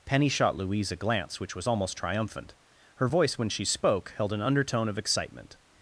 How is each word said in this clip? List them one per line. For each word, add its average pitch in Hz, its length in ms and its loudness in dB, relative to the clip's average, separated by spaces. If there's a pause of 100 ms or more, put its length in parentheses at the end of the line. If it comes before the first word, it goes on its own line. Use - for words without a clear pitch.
Penny 139 240 4
shot 113 260 2
Louise 95 360 -2
a 92 40 -2
glance 98 440 -2
which - 160 -8
was 92 120 -4
almost 104 300 0
triumphant. 98 580 -4 (400)
Her 131 120 0
voice 151 320 2
when 110 120 0
she - 140 -4
spoke - 520 0
held 104 160 0
an 104 100 -2
undertone 127 460 0
of 104 100 -4
excitement. - 600 -4 (240)